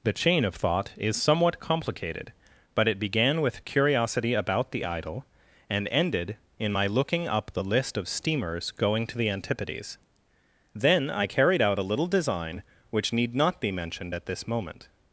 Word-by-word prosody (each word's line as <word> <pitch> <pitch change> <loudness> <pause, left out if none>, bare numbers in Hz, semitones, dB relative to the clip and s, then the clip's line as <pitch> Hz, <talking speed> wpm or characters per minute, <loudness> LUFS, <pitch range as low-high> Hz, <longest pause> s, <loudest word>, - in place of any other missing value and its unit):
The 110 -3 +1
chain 170 - +4
of 95 -4 -3
thought 85 +3 -1
is 105 +1 -1
somewhat 170 +3 +4
complicated, 160 -1 -4 0.4
but 110 0 +3
it 110 -3 +2
began 115 +9 +3
with 120 -11 -1
curiosity 125 -4 +2
about - - 0
the - - -3
idol, 85 -2 -6 0.4
and 100 0 0
ended 120 - 0 0.2
in 105 -2 -2
my 100 0 +2
looking 140 - 0
up 105 0 -2
the 90 - -4
list 125 +5 0
of 100 -4 -3
steamers 100 - -2
going 110 +2 0
to - - -9
the 115 -2 +1
Antipodes. 95 -2 -5 0.7
Then - - +4
I - - 0
carried - - +4
out 100 -1 +3
a 95 0 -2
little 150 +11 +1
design 100 - -1 0.3
which 110 +1 0
need 120 +1 0
not 155 +6 +2
be 105 - 0
mentioned 90 -1 -6
at 85 - -6
this 95 +3 -6
moment. 115 0 -5
110 Hz, 175 wpm, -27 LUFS, 100-140 Hz, 0.7 s, chain